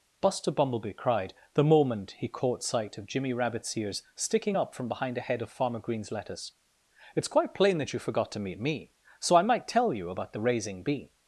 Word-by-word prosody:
Buster 195 -1 +2
Bumblebee 120 - 0
cried, 95 0 0 0.2
the 150 - +5
moment 140 -10 +5
he - - -4
caught - - -2
sight 105 -2 -2
of 110 - -11
Jimmy 135 +4 -2
Rabbit's 120 -2 -2
ears 105 -4 -3
sticking 220 -3 +1
up - - 0
from 130 - -6
behind 125 +1 -3
a - - -2
head 125 -1 -2
of 115 - -8
Farmer 120 -2 -2
Green's 110 -2 -5
lettuce. - - -7 0.6
"It's - - +1
quite 310 +1 +2
plain 195 -2 +5
that 135 - -3
you - - -2
forgot - - -2
to - - -6
meet 95 -3 -6
me, 155 +1 -3 0.3
so 175 - +3
I 170 - +10
might 245 +3 +2
tell 230 -2 +3
you 90 - -6
about 95 - -7
the - - -6
raising 110 -5 0
bee." 145 0 -3
125 Hz, 215 wpm, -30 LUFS, 110-160 Hz, 0.6 s, I